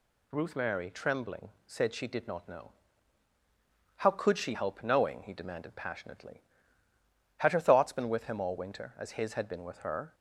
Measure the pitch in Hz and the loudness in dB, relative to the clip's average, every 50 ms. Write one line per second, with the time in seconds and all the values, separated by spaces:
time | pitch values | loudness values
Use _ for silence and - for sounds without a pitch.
0 | _ _ _ _ _ _ - 147 160 170 - 139 123 117 104 92 87 95 - - | _ _ _ _ _ _ -4 -2 -2 -2 -2 -2 0 0 0 0 -2 -4 -8 -2
1 | - 151 135 135 120 104 90 - - 98 - _ _ _ - - 127 110 - - | 0 0 0 0 -2 -6 -8 -10 -12 -18 -20 _ _ _ 0 0 0 0 0 -4
2 | 131 117 - 117 - - 92 85 - - 87 80 57 53 - _ _ _ _ _ | -6 -4 -4 -6 -4 -4 -8 -8 -8 -10 -12 -12 -12 -16 -20 _ _ _ _ _
3 | _ _ _ _ _ _ _ _ _ _ _ _ _ _ _ _ _ _ _ - | _ _ _ _ _ _ _ _ _ _ _ _ _ _ _ _ _ _ _ 6
4 | - 196 190 - - 208 196 - - - 113 - 104 98 - - - 113 127 139 | 6 6 6 6 4 4 4 4 0 -4 -2 -2 -2 -2 -2 -4 0 4 4 4
5 | 113 78 64 60 - 101 92 - 87 92 87 82 - - - - - 92 82 - | 4 2 0 -8 -10 -12 -10 -10 -8 -8 -8 -10 -12 -12 -14 -10 -8 -8 -8 -8
6 | - - 73 - - - - - _ _ _ _ _ _ _ _ _ _ _ _ | -12 -14 -16 -14 -16 -18 -18 -18 _ _ _ _ _ _ _ _ _ _ _ _
7 | _ _ _ _ _ _ _ - - 151 170 170 - - 135 127 143 - - - | _ _ _ _ _ _ _ 2 2 4 4 4 8 8 8 8 8 4 -2 -4
8 | 123 113 113 113 - - 117 101 95 90 92 90 90 95 101 - - 131 - - | -2 0 0 -2 -2 -4 -4 -2 -2 -2 -2 -4 -6 -8 -8 -10 -12 -12 -8 -10
9 | - - - - 113 110 - 113 104 101 90 87 87 87 87 - - 92 78 90 | -10 -8 -4 -4 -4 -2 -2 -4 -4 -4 -6 -8 -8 -10 -12 -6 -4 -2 -2 -2
10 | 143 165 _ _ | -4 -8 _ _